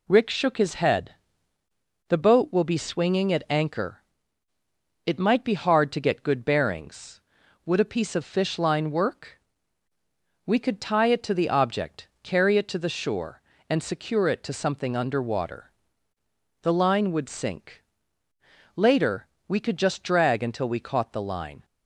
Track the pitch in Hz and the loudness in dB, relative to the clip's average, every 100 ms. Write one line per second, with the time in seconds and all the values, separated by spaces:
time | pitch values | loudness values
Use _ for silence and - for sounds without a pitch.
0 | - 202 233 - 269 - 196 - 165 101 | 6 4 4 -2 -2 0 -2 2 2 2
1 | - _ _ _ _ _ _ _ _ _ | -2 _ _ _ _ _ _ _ _ _
2 | _ 170 185 247 - 185 160 165 - - | _ 2 6 4 4 0 0 -2 -4 -2
3 | 175 185 196 165 - 151 156 - 90 - | 0 0 0 -2 0 -2 0 -4 -6 -8
4 | _ _ _ _ _ _ _ _ _ _ | _ _ _ _ _ _ _ _ _ _
5 | - 170 190 247 247 196 185 165 147 151 | -6 0 2 2 0 -2 4 4 4 0
6 | 139 - - 135 120 147 123 82 71 - | -2 -2 -2 -2 2 2 0 -2 -10 -18
7 | - - _ _ _ _ - 185 220 247 | -20 -20 _ _ _ _ -2 0 2 -2
8 | 208 175 - 190 190 - 165 156 156 151 | -2 -4 -4 -4 -2 -2 0 0 0 -2
9 | 208 - - - _ _ _ _ _ _ | -2 -4 -20 -20 _ _ _ _ _ _
10 | _ _ _ _ - 233 254 196 - 214 | _ _ _ _ -2 0 0 -6 -2 0
11 | 233 240 - 180 170 139 127 107 82 - | 2 0 0 -2 0 2 0 -2 -8 -12
12 | - _ - 185 190 208 202 180 165 - | -20 _ -2 2 4 2 0 -6 -6 -6
13 | - 101 82 - _ _ _ 160 - 175 | -4 -4 -6 -14 _ _ _ -4 -2 -10
14 | - 220 175 120 - 139 151 139 131 123 | -2 0 0 -2 -6 -4 -4 -2 -4 -2
15 | 127 135 120 104 82 67 _ _ _ _ | -2 -2 -2 -2 -4 -10 _ _ _ _
16 | _ _ _ _ _ _ 170 170 185 196 | _ _ _ _ _ _ -2 2 2 2
17 | 202 160 139 - 117 87 - - _ _ | 0 -2 -4 -6 -6 -6 -16 -20 _ _
18 | _ _ _ _ _ _ _ - 220 269 | _ _ _ _ _ _ _ 2 2 4
19 | 135 95 _ _ - 196 - 175 190 - | 2 -2 _ _ -6 -4 -2 0 0 -2
20 | - 175 156 117 117 - 127 117 - 131 | 0 2 4 2 -2 -4 -4 -4 -2 -4
21 | 113 110 98 90 78 73 _ _ | -2 -6 -6 -6 -8 -12 _ _